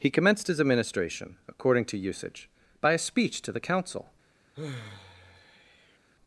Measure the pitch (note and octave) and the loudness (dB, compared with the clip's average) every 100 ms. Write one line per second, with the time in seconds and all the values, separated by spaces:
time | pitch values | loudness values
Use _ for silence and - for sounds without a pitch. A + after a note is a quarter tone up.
0 | C#3+ D#3+ F#3 G#3 - D#3 C#3+ A#2+ A2 G2+ | 4 4 4 4 0 0 4 4 2 -2
1 | E2 - F2+ F2+ - - C3 A#2+ A2 G#2 | -4 -6 -12 -16 -20 -2 2 2 2 -4
2 | F#2+ E2+ - - - _ _ _ D3+ E3 | -6 -6 -10 -14 -20 _ _ _ 2 2
3 | - - G3 - - A2+ - F#3 F3+ G2+ | 0 0 0 -2 -6 -6 -2 -2 -2 -10
4 | - _ _ _ _ - D3+ B2 G#2+ G2+ | -12 _ _ _ _ -12 -10 -10 -12 -18
5 | - - - - - _ _ _ _ _ | -20 -20 -20 -20 -20 _ _ _ _ _
6 | _ _ | _ _